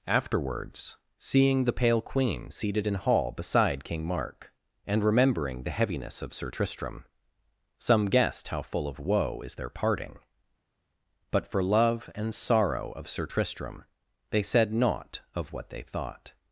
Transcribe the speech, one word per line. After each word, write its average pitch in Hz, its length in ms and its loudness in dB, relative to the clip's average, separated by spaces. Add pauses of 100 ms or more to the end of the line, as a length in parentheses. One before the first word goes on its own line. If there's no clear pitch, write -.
Afterwards, 67 880 -2 (220)
seeing 135 460 4
the - 80 2
pale 117 280 2
queen 85 480 -2
seated 104 380 -2
in 101 80 0
hall 95 360 0
beside 85 520 2
King 80 220 -4
Mark, 82 460 -4 (360)
and 104 160 0
remembering 104 600 2
the 80 80 -2
heaviness 78 500 -2
of 69 120 -6
Sir 67 160 -4
Tristram, 62 580 -4 (760)
some 107 280 4
guessed 107 420 0
how 73 140 -4
full 80 240 -4
of 67 120 -6
woe 73 460 0
is - 120 -6
their 64 120 -6
parting, 98 500 -4 (1120)
but 98 160 0
for 98 160 0
love 113 520 2
and 110 180 -2
sorrow 71 600 2
of 76 160 -8
Sir 80 180 -2
Tristram 64 580 -4 (480)
they 107 120 2
said 110 300 4
naught 110 480 0 (140)
of 82 180 -4
what 62 160 -8
they 58 140 -10
thought. - 500 -8 (180)